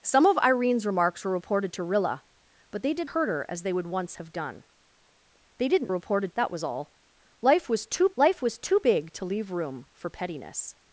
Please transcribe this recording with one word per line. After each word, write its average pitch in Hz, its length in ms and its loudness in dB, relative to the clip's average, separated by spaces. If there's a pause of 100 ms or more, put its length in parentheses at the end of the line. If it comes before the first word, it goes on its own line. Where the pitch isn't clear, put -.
Some 277 240 4
of 381 140 6
Irene's 247 460 2
remarks 180 380 0
were 196 80 -2
reported 190 420 -2
to 185 100 -6
Rilla; 175 400 -2 (480)
but 202 100 -6
they 277 120 0
did 302 160 -6
hurt 311 240 -2
her 151 200 -2
as 175 140 -8
they 185 100 -2
would 180 140 -2
once 180 300 -6
have 160 160 -14
done. 139 320 -8 (920)
They 254 100 0
didn't 262 240 2
reported, 196 420 -2
that - 160 0
was 160 140 -6
all. 135 280 -6 (500)
Life 277 280 4
was 226 160 0
too 381 300 2
life 302 260 4
was 233 160 -2
too 403 240 2
big 165 320 2
to - 120 -8
leave 196 260 -4
room 139 420 -4
for - 160 -10
pettiness. 156 680 -10 (180)